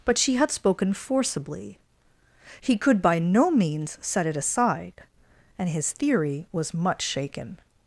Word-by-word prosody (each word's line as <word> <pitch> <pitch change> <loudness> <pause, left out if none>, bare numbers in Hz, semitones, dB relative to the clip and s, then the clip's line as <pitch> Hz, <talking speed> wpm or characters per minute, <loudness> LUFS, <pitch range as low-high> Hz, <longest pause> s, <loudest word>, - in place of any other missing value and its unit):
But 245 -1 +2
she 265 0 +4
had 295 +3 +2
spoken 195 -3 +1
forcibly; 265 +4 -4 0.8
he 255 -4 +2
could 235 -2 +3
by 170 -2 +4
no 215 - +4
means 155 - 0
set 185 -5 -1
it 155 -2 -2
aside, 140 - -1 0.5
and 185 -2 -3
his 155 -3 -1
theory 160 - -1
was 165 -1 -4
much 175 +2 -1
shaken. 140 +7 -5
185 Hz, 145 wpm, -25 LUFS, 160-245 Hz, 0.8 s, she